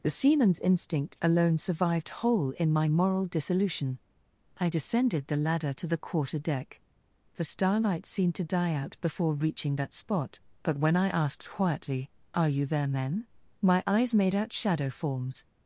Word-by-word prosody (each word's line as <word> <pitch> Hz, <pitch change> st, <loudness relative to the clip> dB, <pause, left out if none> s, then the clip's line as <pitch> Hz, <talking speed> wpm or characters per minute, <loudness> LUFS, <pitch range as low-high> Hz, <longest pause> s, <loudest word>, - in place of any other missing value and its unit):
The 155 Hz, -, +1 dB
seaman's 260 Hz, -, +5 dB
instinct 170 Hz, -5 st, +1 dB
alone 170 Hz, -1 st, +4 dB
survived 170 Hz, -1 st, +1 dB
whole 225 Hz, -, 0 dB
in 160 Hz, +2 st, 0 dB
my 155 Hz, 0 st, +2 dB
moral 190 Hz, +4 st, +2 dB
dissolution. 165 Hz, -5 st, -1 dB, 0.6 s
I 175 Hz, -2 st, 0 dB
descended 165 Hz, -, +1 dB
the 150 Hz, -, -2 dB
ladder 155 Hz, -1 st, 0 dB
to 170 Hz, -, -6 dB
the 165 Hz, 0 st, -1 dB
quarter 155 Hz, -2 st, -3 dB
deck. 145 Hz, -3 st, -5 dB, 0.6 s
The 170 Hz, -, -2 dB
starlight 190 Hz, +2 st, +1 dB
seemed 180 Hz, -3 st, +1 dB
to 185 Hz, -, -1 dB
die 175 Hz, 0 st, 0 dB
out 140 Hz, -2 st, -5 dB
before 165 Hz, -1 st, 0 dB
reaching 150 Hz, -1 st, -1 dB
that 140 Hz, -1 st, -4 dB
spot, 190 Hz, -11 st, -2 dB, 0.2 s
but 160 Hz, -3 st, -1 dB
when 155 Hz, +3 st, +3 dB
I 190 Hz, +2 st, +3 dB
asked 155 Hz, -6 st, -2 dB
quietly: 145 Hz, -8 st, -2 dB, 0.2 s
"Are 165 Hz, -2 st, +3 dB
you 140 Hz, 0 st, 0 dB
there, 145 Hz, -1 st, -1 dB
men?" 140 Hz, -, -3 dB, 0.4 s
my 185 Hz, -1 st, +5 dB
eyes 230 Hz, +4 st, +3 dB
made 195 Hz, -3 st, +3 dB
out 215 Hz, +3 st, -1 dB
shadow 160 Hz, -10 st, 0 dB
forms 130 Hz, -2 st, -4 dB
165 Hz, 165 wpm, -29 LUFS, 145-185 Hz, 0.6 s, seaman's